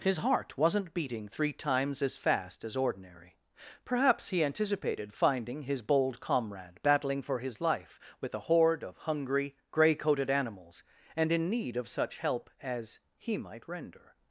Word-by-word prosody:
His 190 Hz, -1 st, +2 dB
heart 155 Hz, -, 0 dB
wasn't 170 Hz, +3 st, +2 dB
beating 120 Hz, -11 st, -4 dB
three 150 Hz, +7 st, -1 dB
times 140 Hz, 0 st, 0 dB
as 135 Hz, -2 st, +2 dB
fast 90 Hz, -1 st, 0 dB
as 110 Hz, -1 st, -4 dB
ordinary. 90 Hz, -9 st, -4 dB, 0.5 s
Perhaps 250 Hz, -1 st, +4 dB
he 180 Hz, -5 st, +2 dB
anticipated 170 Hz, -, -1 dB
finding 125 Hz, +4 st, +1 dB
his 135 Hz, -2 st, -2 dB
bold 130 Hz, 0 st, +2 dB
comrade 95 Hz, -7 st, -3 dB
battling 145 Hz, -1 st, +3 dB
for 135 Hz, -1 st, -2 dB
his 125 Hz, -3 st, -6 dB
life -, -, -1 dB, 0.2 s
with -, -, -6 dB
a -, -, -3 dB
horde 165 Hz, -1 st, +4 dB
of -, -, -10 dB
hungry 140 Hz, -2 st, -2 dB
gray 160 Hz, 0 st, +6 dB
coated 145 Hz, -3 st, +1 dB
animals 105 Hz, -11 st, -3 dB, 0.3 s
and 160 Hz, 0 st, +2 dB
in 165 Hz, +2 st, +2 dB
need 220 Hz, -, -2 dB
of 125 Hz, -2 st, -3 dB
such -, -, +1 dB
help -, -, -2 dB
as 120 Hz, -4 st, -3 dB, 0.2 s
he -, -, -3 dB
might -, -, -11 dB
render. -, -, -11 dB
140 Hz, 165 wpm, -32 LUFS, 120-160 Hz, 0.5 s, gray